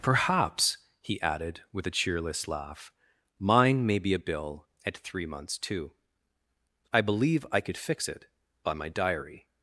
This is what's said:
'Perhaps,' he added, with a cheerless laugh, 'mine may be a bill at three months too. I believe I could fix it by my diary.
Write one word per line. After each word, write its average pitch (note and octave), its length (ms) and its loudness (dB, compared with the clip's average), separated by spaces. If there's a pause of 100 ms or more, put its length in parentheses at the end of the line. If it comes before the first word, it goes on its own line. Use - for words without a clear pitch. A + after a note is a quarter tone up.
'Perhaps,' - 760 2 (220)
he - 220 -4
added, E2 400 -2 (100)
with F#2+ 140 -4
a F#2 60 -2
cheerless E2 560 -2
laugh, D2 440 -8 (460)
'mine B2 480 6
may G#2 140 2
be F#2+ 140 0
a F#2 60 0
bill D2+ 500 -6 (180)
at F#2+ 120 -4
three F2+ 300 -8
months D2 320 -10
too. E2 340 -6 (1000)
I A#2 80 6
believe A#2 500 2
I G2+ 100 4
could - 160 -6
fix - 300 -4
it - 200 -12 (360)
by D#2 120 -2
my D#2 140 -6
diary. E2 600 -4 (140)